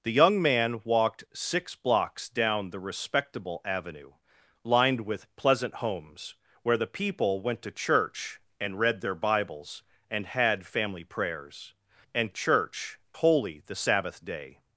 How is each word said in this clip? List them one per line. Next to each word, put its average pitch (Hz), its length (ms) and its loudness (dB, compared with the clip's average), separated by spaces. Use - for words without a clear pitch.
The 117 80 -2
young 180 300 6
man 120 420 2
walked 113 480 2
six - 440 -6
blocks 104 520 0
down 107 440 0
the 95 80 -10
respectable 92 840 -4
avenue, 82 500 -6
lined 123 380 4
with 104 340 -8
pleasant 127 400 2
homes, 82 580 -6
where 117 140 2
the 147 100 0
people 123 520 -2
went 113 220 -4
to 104 100 -8
church, - 720 -2
and 98 200 -6
read 113 220 2
their 95 140 -2
Bibles, 90 680 -2
and 104 160 -4
had 107 400 0
family 101 380 -4
prayers, 82 720 -8
and 113 180 -2
church - 720 -2
holy 113 500 2
the 98 100 -10
Sabbath 95 480 0
day. 76 360 -10